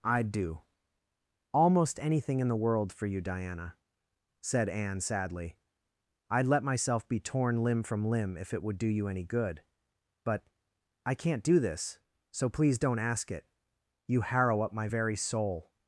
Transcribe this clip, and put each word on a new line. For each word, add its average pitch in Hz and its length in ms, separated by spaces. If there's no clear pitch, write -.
"I'd 117 280
do 87 300
almost 170 460
anything 147 400
in 127 80
the 117 80
world 110 360
for - 140
you, 98 160
Diana," 90 540
said 113 300
Anne 98 320
sadly. 87 560
"I'd 127 180
let 139 160
myself 127 440
be 117 120
torn 120 440
limb 117 200
from 107 240
limb 107 300
if 90 160
it 85 100
would 104 140
do 113 100
you 107 200
any 95 160
good. 95 380
But 107 200
I 131 100
can't 147 280
do 170 160
this, 92 400
so 131 180
please 139 300
don't 123 200
ask 117 320
it. 80 140
You 120 140
harrow 123 400
up 107 120
my 107 140
very 110 320
soul." 101 540